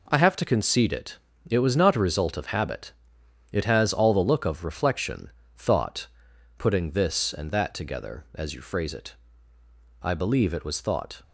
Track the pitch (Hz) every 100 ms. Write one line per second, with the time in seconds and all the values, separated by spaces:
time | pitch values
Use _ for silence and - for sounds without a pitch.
0 | - 143 180 - - 113 - 127 113 64
1 | - - _ _ - 123 131 131 190 127
2 | 92 90 85 - 69 104 107 - - _
3 | _ _ _ _ _ 104 104 113 107 -
4 | 110 98 92 147 - 78 85 - 143 -
5 | - 50 50 - _ - - 95 50 -
6 | - _ - - - _ 117 98 82 90
7 | 90 - - - 76 104 98 - 71 65
8 | 53 58 - - 78 - - 92 78 -
9 | - - - - _ _ - - - -
10 | 90 85 92 135 95 78 - - - 82
11 | - - -